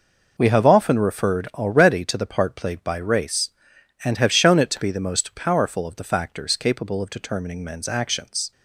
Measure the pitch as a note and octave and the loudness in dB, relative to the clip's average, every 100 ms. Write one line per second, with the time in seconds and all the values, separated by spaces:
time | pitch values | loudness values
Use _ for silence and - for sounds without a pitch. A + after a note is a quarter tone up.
0 | _ _ _ - A#2+ A#2 B2+ G3+ - A#2+ | _ _ _ 0 4 6 8 6 4 0
1 | G2+ - G2+ F#2 - - G#2 B2 F3 F2+ | 0 0 -2 -2 -6 -6 0 4 4 4
2 | F2 G2 G2+ - F#2 - F#2 F2 F2 E2+ | -4 -6 -4 -2 -2 -2 -8 -6 -6 -6
3 | F#2 A2+ C#2+ - - _ _ _ _ _ | -2 -2 -2 -6 -6 _ _ _ _ _
4 | B2 A2+ A#2+ - E3+ F3 G2+ - G2+ F#2+ | -4 0 2 4 6 6 2 -2 -4 -4
5 | F#2 F2+ - - - F3 G#2 - E2+ - | -2 -2 -2 -6 -2 0 0 -4 -8 -10
6 | - F#2 E2 - D2 - A#2+ B2 G#2 G2 | -4 -4 -4 -10 -6 -2 -2 -2 -4 -6
7 | G2 - - G2 F2+ F2 E2+ E2 - A#2+ | -6 -10 -8 -6 -6 -8 -10 -10 -6 -6
8 | A#2 - - - - _ | -4 -8 -8 -10 -10 _